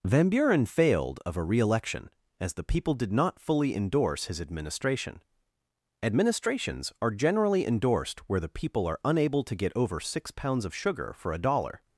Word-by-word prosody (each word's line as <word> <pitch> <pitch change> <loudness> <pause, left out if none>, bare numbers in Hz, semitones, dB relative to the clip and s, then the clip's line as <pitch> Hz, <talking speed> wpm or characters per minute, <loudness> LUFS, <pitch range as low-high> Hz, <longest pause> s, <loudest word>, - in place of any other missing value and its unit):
Van 145 - +5
Buren 230 - +5
failed 85 - +2
of 90 +1 -5
a 85 - -1
re 105 +9 +2
election, 110 0 0 0.3
as - - -4
the - - -8
people 160 -1 -1
did 120 -6 -3
not 185 +11 +2
fully 150 -3 +1
endorse 100 +9 0
his 85 -2 -6
administration. 85 - -4 0.8
Administrations 230 - 0
are 115 - +2
generally 190 - +3
endorsed 120 +1 +1
where 95 -1 +1
the 85 - -5
people 85 - -3
are 80 - -4
unable 150 -1 +2
to 100 - -7
get 95 -1 -2
over 115 -9 0
six - - -5
pounds 130 -5 -2
of - - -7
sugar - - -3
for - - -5
a - - -5
dollar. - - 0
125 Hz, 175 wpm, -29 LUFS, 95-160 Hz, 0.8 s, Van